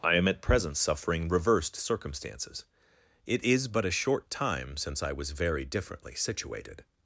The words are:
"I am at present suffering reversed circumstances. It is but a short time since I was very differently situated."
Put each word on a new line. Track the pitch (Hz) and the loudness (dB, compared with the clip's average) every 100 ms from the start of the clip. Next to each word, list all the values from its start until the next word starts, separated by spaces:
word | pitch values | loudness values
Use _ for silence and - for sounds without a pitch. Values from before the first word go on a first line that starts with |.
"I | 85 | 6
am | 87 92 | 6 6
at | 92 | 2
present | - 123 85 71 | 2 2 2 0
suffering | - 78 - 82 82 | 0 0 0 0 2
reversed | 90 90 110 - | 2 4 4 2
circumstances. | - - 113 - 69 57 - - - - _ _ _ _ _ - | -6 -4 -4 -4 -8 -10 -10 -10 -10 -16 _ _ _ _ _ -2
It | 110 | 0
is | 120 131 131 | 4 2 2
but | 110 | 0
a | 98 | 0
short | 90 - 139 - | 0 0 0 -2
time | - 135 73 65 | -2 0 -2 -4
since | 67 - 73 | -6 -4 -2
I | 71 | -4
was | 69 71 | -4 -6
very | 76 85 76 | -2 0 0
differently | 67 104 - - 64 | -2 -6 -6 -12 -10
situated." | - - 110 - - - - - _ | -4 -4 -4 -6 -8 -10 -16 -20 _